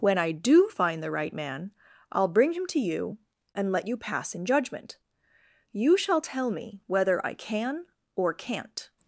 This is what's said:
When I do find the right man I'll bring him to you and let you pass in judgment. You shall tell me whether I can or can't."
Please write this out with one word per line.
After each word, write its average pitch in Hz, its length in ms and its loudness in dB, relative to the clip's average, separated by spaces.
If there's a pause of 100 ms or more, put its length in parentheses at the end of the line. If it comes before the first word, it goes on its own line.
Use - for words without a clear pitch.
When 196 160 4
I 165 140 0
do 269 360 6
find 170 380 -2
the 156 80 -4
right 156 220 -4
man 151 400 -8 (400)
I'll 190 160 2
bring 240 240 4
him 359 140 -4
to 330 120 -2
you 185 400 -4 (340)
and 196 200 -2
let 180 120 -2
you 226 120 -4
pass 156 360 -8
in 175 120 -8
judgment. - 520 -2 (760)
You 269 240 4
shall 349 240 2
tell 262 300 -4
me 196 360 -8
whether 185 400 2
I - 80 -6
can 247 500 -6 (300)
or 175 180 0
can't." - 560 -10 (180)